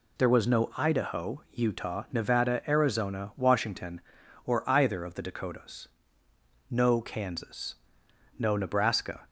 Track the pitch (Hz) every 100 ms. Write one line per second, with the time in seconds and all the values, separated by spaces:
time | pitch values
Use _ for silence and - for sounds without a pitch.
0 | _ - 127 120 107 120 113 - 151 139
1 | 92 90 90 143 _ - 113 98 90 92
2 | - 117 107 120 123 123 - 151 147 110
3 | 101 95 98 - 127 123 113 92 90 85
4 | _ - - - - 117 - 135 131 95
5 | 85 90 92 - 92 82 - - - _
6 | _ _ _ _ _ _ _ 120 123 117
7 | 113 113 98 87 - - - - _ _
8 | _ _ _ - 113 101 95 101 107 110
9 | - - -